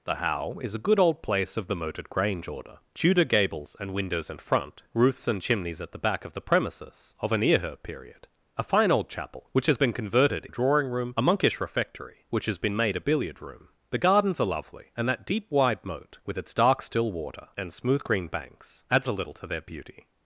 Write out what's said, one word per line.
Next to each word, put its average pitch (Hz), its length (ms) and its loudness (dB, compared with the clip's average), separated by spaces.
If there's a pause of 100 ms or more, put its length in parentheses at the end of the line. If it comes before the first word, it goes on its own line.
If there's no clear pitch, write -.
The 82 120 -4
How 78 440 -4
is 104 140 -6
a 113 60 -6
good 202 180 2
old 175 240 4
place 98 360 0
of 98 100 -4
the 98 80 0
moated 82 340 -6
grange 95 380 0
order. 71 320 -10 (160)
Tudor 180 280 4
gables 98 560 0
and 98 140 -4
windows 90 380 -2
in 78 80 -10
front; 76 420 -2 (140)
roofs 123 320 4
and 107 120 0
chimneys 87 400 -2
at 85 120 -8
the - 80 -12
back 104 260 -2
of 92 80 -10
the - 80 -6
premises - 800 -2
of 107 120 0
an 107 120 2
earher 110 320 2
period; - 520 -14 (300)
a 117 60 -2
fine 208 260 2
old 113 200 2
chapel, - 420 -10
which - 160 2
has 143 100 4
been 123 160 2
converted 110 540 2
a - 40 -14
drawing 139 380 0
room; 123 300 -4
a 120 40 2
monkish 160 380 4
refectory, - 680 -6
which 110 160 0
has 98 120 -2
been 104 200 0
made 110 180 0
a 85 60 -4
billiard 117 400 -2
room. 69 260 -14 (220)
The 127 80 -2
gardens 190 420 2
are 117 60 4
lovely, 78 400 -6 (100)
and 117 140 -2
that - 160 -4
deep 208 240 -4
wide 131 340 2
moat, - 400 -10
with 95 140 -6
its - 160 -8
dark 120 280 4
still 113 300 -2
water 78 360 -8 (100)
and 90 160 -8
smooth 135 300 0
green 95 240 0
banks, - 640 -10
adds 131 180 2
a 110 80 -2
little 92 180 -6
to - 120 -12
their 82 140 -4
beauty. - 460 -16 (200)